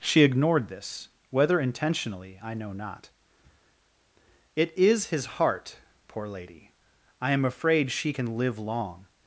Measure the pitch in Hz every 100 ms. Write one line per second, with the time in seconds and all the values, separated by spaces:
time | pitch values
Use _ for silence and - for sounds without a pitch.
0 | - 160 143 127 156 160 110 95 - -
1 | - _ _ 131 151 175 131 120 151 165
2 | - 95 92 95 113 113 107 98 104 90
3 | - _ _ _ _ _ _ _ _ _
4 | _ _ _ _ _ - 165 - 190 226
5 | - 156 - - 151 92 - - _ _
6 | - 110 104 98 90 82 - _ _ _
7 | _ _ 131 139 131 - 160 160 135 -
8 | 151 139 120 113 127 107 107 117 101 87
9 | 98 _